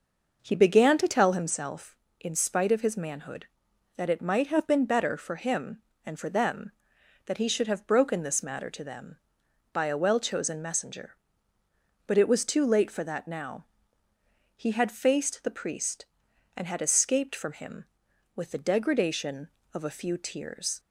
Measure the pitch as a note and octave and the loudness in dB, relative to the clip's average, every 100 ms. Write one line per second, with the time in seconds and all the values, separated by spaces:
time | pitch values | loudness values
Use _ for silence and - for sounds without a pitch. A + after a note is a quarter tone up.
0 | _ _ _ _ - F#3+ F#3+ G#3 B3+ D4+ | _ _ _ _ -4 6 8 8 8 6
1 | - - F#3 F3+ E3 - C#3+ - - _ | 2 4 4 4 -4 -4 -6 -10 -16 _
2 | _ _ F3 D#3+ - F3+ G3 A3 A3 G#3+ | _ _ -8 -4 -2 0 2 2 2 -2
3 | D#3+ D3+ - - - _ _ _ _ - | -8 -10 -12 -14 -16 _ _ _ _ -6
4 | F3 E3+ F3 G#3 C#4 D#4 - C#4+ A#3 A#3 | -2 0 2 0 2 0 2 2 4 2
5 | D#3+ D3+ - E3 B3 G#3 C3 - _ _ | 0 -4 -8 -6 -2 -2 -4 -14 _ _
6 | - D#3 D#3 G3+ A3 - - _ _ _ | -12 -8 -4 0 0 -2 -14 _ _ _
7 | _ _ - F#3+ A3+ - A3 G3+ - A3+ | _ _ -8 -4 -2 0 -2 -2 2 4
8 | C#4 F#3 D3+ - C3+ C3+ - - C#3+ B2 | 4 0 -2 -4 -4 -8 -10 -10 -12 -12
9 | - D#3 _ _ _ _ _ E3 D#3 D3 | -16 -20 _ _ _ _ _ -4 -2 2
10 | F3+ A#3 - F#3+ D3+ D#3 E3 E3 - B2+ | 2 2 0 -2 -4 -6 -6 -6 -8 -14
11 | - _ _ _ _ _ _ _ _ _ | -16 _ _ _ _ _ _ _ _ _
12 | - G3+ G3+ A#3 - D4+ C#4 G#3+ G3 - | 2 4 6 4 2 2 4 4 2 -2
13 | D#3+ D3+ - E3 C#3 - - _ _ _ | -6 -6 -8 -10 -10 -12 -18 _ _ _
14 | _ _ _ _ _ _ A#3 G#3+ A#3 - | _ _ _ _ _ _ -4 0 -2 2
15 | B3+ C#4+ C#4 - - - F3 D3 - - | 2 2 0 -4 -6 -6 -8 -6 -6 -8
16 | - _ _ _ _ - E3+ F3 D3+ - | -18 _ _ _ _ -10 -6 -4 0 2
17 | - C4+ C#4 - D#3 - - - - _ | 2 0 0 -8 -8 -10 -14 -14 -18 _
18 | _ _ _ - E3+ D3+ F3+ G#3 A3 C4 | _ _ _ -10 -8 -2 0 2 2 2
19 | E3+ - D3 C#3 D3+ _ _ F3 D3+ - | 2 -2 -6 -8 -14 _ _ -8 -8 -6
20 | F3+ F3 - D3+ - - - - _ | -6 -4 -6 -10 -12 -8 -8 -8 _